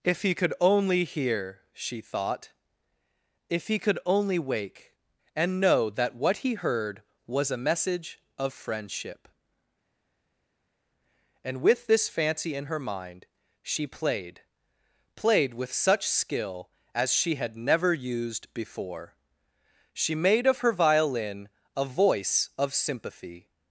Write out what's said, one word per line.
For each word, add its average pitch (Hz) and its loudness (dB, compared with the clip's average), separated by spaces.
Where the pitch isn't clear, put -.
"If 180 0
he 190 2
could 170 0
only 190 4
hear!" 113 -2
she - -8
thought. 107 -4
"If 170 -2
he 214 2
could 202 2
only 196 2
wake 120 -4
and 185 0
know 139 4
that 120 -2
what 151 2
he 254 -2
heard 117 -2
was 135 0
a 123 -4
message 175 -2
of 135 -4
friendship!" - -8
And 131 -6
with 220 4
this 214 4
fancy 156 -2
in 143 -6
her 151 -4
mind 92 -8
she - -4
played 110 -4
played 180 2
with 123 -6
such - 2
skill 101 -4
as 123 0
she - 0
had 120 -4
never 160 2
used 120 -4
before; 92 -8
she - -4
made 202 2
of 262 2
her 240 2
violin 139 2
a 139 0
voice 135 2
of 139 0
sympathy. 95 -6